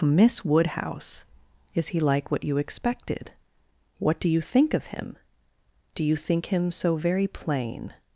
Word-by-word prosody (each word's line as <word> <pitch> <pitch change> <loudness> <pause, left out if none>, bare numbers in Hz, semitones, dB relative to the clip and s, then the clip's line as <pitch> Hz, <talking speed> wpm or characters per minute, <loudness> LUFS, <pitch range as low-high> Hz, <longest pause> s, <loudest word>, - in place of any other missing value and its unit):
Miss 175 +13 +6
Woodhouse, 165 -1 0 0.5
is 165 -1 0
he 170 - -1
like 140 -2 +1
what - - -1
you 145 -1 -1
expected? 240 +11 -3 0.7
What 155 +2 +1
do - - 0
you 165 0 +3
think 270 - +3
of - - -1
him? - - -9 0.8
Do 160 - -2
you 155 +1 +3
think 165 +2 -1
him 180 -2 0
so 170 -1 +2
very 180 +5 +1
plain?" 135 - -5
165 Hz, 155 wpm, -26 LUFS, 150-180 Hz, 0.8 s, Miss